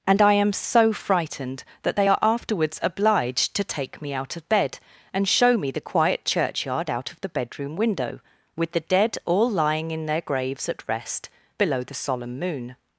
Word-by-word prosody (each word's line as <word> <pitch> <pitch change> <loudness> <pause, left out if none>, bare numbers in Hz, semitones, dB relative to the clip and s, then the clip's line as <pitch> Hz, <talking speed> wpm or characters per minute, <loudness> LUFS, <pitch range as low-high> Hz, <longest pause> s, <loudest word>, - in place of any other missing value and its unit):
And 195 +1 +5
I 205 0 +8
am 205 0 +4
so 225 +2 +4
frightened 150 -10 -2 0.2
that - - 0
they 200 -1 +4
are 195 - +5
afterwards 215 -8 +1
obliged 130 - +2
to 200 - +2
take 140 -8 -6
me 145 -2 -5
out 135 +4 -5
of 165 -1 -13
bed, 215 -2 +2 0.3
and 195 +1 0
show 245 +4 +6
me 140 -10 -2
the - - -5
quiet - - +1
churchyard - - 0
out - - -3
of - - -21
the - - -5
bedroom 140 +4 -5
window, 215 0 -1 0.4
with 165 0 -2
the 170 -3 -1
dead 200 +6 +3
all 200 +8 +3
lying 155 -5 0
in 160 -1 -4
their 155 +1 0
graves 135 -3 -3
at - - -6
rest, - - -4 0.3
below 125 -1 +1
the 140 - -13
solemn 125 -1 -4
moon. 135 -9 -5
165 Hz, 190 wpm, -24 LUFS, 135-205 Hz, 0.4 s, I